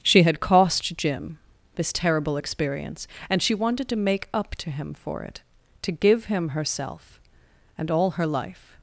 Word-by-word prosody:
She 195 -4 +9
had 165 -2 +3
cost 185 -2 +4
Jim 155 +1 -3 0.4
this 170 -2 -2
terrible 155 -4 +1
experience 145 -1 -5 0.2
and 190 -3 +2
she 225 - +3
wanted 235 +5 -1
to 240 - -1
make 195 -2 0
up 215 -2 -3
to 165 - -7
him 145 - -8
for - - -7
it, - - -13 0.4
to - - -3
give 210 +7 +4
him 185 -6 -2
herself 155 +1 -5 0.6
and 160 +1 -4
all 180 +4 +3
her 170 -1 -2
life. 130 -11 -6
170 Hz, 170 wpm, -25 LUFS, 155-195 Hz, 0.6 s, She